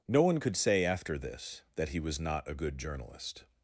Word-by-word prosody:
No 145 +3 +8
one 170 -3 +5
could 100 - 0
say 95 0 +6
after 90 -4 0
this 70 - -9
that - - -1
he 85 - -2
was 80 -1 -3
not 75 -3 -2
a - - -5
good 75 -5 -4
journalist. 70 -2 -8
80 Hz, 215 wpm, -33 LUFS, 75-95 Hz, -, No